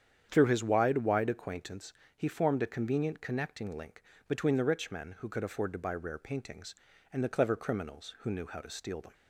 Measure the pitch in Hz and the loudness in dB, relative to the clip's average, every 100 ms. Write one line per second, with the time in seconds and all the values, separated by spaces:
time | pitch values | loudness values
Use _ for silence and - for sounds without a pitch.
0 | _ _ _ 160 127 117 110 107 120 135 | _ _ _ 6 8 6 4 4 4 2
1 | 110 104 113 117 - 90 - 95 - _ | 4 4 2 -2 -6 -8 -8 -12 -14 _
2 | - _ 151 - 160 135 117 - 113 139 | -20 _ -6 2 2 2 0 -2 0 0
3 | 151 - - 127 147 - 107 80 80 - | -2 -6 -6 -4 -6 -6 -8 -8 -12 -16
4 | _ - _ 139 151 135 127 165 - 87 | _ -20 _ 0 2 4 2 0 -4 -8
5 | 78 92 113 107 104 - 101 92 90 87 | -10 -10 -8 -6 -6 -2 -4 -2 -4 -4
6 | 85 78 - 135 - - - - _ _ | -6 -8 -6 -8 -8 -14 -16 -18 _ _
7 | _ 135 123 - 117 110 - 107 78 71 | _ -4 0 4 4 4 0 -2 -4 -10
8 | - - 117 92 82 - - - - 87 | -18 -8 -4 -4 -4 -10 -10 -10 -8 -8
9 | - _ | -10 _